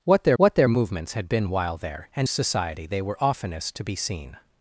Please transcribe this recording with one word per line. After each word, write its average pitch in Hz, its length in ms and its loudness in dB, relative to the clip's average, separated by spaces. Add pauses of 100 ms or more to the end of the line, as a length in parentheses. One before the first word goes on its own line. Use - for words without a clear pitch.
What 190 200 4
their 131 140 6
what 196 200 6
their 139 140 6
movements 98 460 0
had 104 140 -6
been 107 220 0
while 87 280 -2
there, 76 380 -10
and 131 140 0
society 82 580 -2
they 98 140 -4
were 98 180 -4
oftenest 98 580 -4
to 107 80 -8
be 101 120 -6
seen. 73 400 -8 (240)